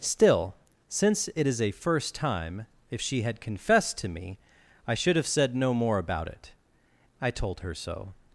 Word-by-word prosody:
Still, - - +4 0.3
since 210 +1 +2
it 155 -2 +1
is 125 -4 0
a 105 -2 +1
first 160 +4 -1
time, 100 - -4 0.2
if 120 - -7
she 130 -3 -1
had 115 0 -4
confessed 115 - +2
to 110 - -5
me, 90 +3 -11 0.5
I 115 - +1
should 180 +10 +3
have 160 - +2
said 135 -4 +2
no 130 -1 +2
more 115 -4 +1
about 85 -3 -4
it; - - -15 0.7
I - - +1
told - - -6
her - - -8
so. 95 -1 -9
115 Hz, 180 wpm, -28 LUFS, 100-150 Hz, 0.7 s, Still